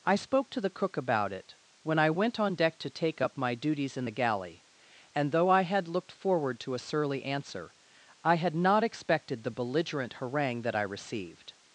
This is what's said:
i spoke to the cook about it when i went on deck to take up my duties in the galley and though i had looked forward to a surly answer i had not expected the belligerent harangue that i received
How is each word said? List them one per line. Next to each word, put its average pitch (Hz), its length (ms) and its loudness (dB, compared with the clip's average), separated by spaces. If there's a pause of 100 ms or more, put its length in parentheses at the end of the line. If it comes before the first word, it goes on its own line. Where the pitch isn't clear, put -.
i 190 120 4
spoke 269 360 0
to 240 100 -4
the 190 100 0
cook - 260 -2
about 117 340 2
it 92 240 -12 (280)
when 156 160 2
i 156 100 6
went 202 300 0
on 202 160 0
deck 160 260 0
to 143 100 -8
take 160 300 -2
up 127 160 0
my 127 180 0
duties 139 440 -2
in 127 80 -4
the 117 80 -4
galley 104 520 -2 (520)
and 147 160 0
though 165 180 4
i 185 140 6
had 185 240 0
looked 170 240 -4
forward 147 500 0
to 131 140 -4
a 120 40 -4
surly 139 440 -2
answer 131 500 -6 (500)
i 165 120 6
had 165 200 0
not 190 280 4
expected 151 600 -2
the 120 80 -4
belligerent 127 640 -2
harangue 127 500 -2
that 113 120 -2
i 104 60 2
received 98 720 -8 (200)